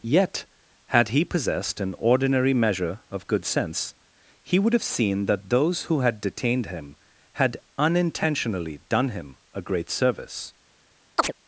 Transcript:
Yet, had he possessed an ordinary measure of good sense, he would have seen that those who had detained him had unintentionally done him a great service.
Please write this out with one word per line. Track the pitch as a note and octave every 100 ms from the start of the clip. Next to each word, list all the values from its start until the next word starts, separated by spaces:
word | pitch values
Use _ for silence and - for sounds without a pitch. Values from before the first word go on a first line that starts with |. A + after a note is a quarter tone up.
Yet, | A#2 D3+ F#3+ - - _ _ _ -
had | B2 A#2+
he | C3
possessed | F3 E3+ G#2 D#2+ - -
an | F#2+ F2+
ordinary | A2+ B2+ C3+ C3 C3
measure | B2+ A2+ F#2 F2 G2 _
of | G2 -
good | G#2
sense, | - D3+ F2+ D#2+ - - _ _ _ _
he | - F#3
would | G#3
have | A#3
seen | - - G#2 G2 G2+
that | G2+ F#2+
those | B2 D#3+ F3
who | - D#3
had | B2+ A2
detained | G2+ - B2 B2+ A2+
him | F2 C#2+ D2 _ _ _
had | - C3 A#2+ _ -
unintentionally | D3+ F3 F3 - D#3 D3 - F#2+ E2 D2 _
done | A2+ C3
him | G2+ C#2+ C2+ _
a | G2+
great | F2 F#2 E2+
service. | - B2+ F#2 B1 - - _ _ _ _ _ _ - - -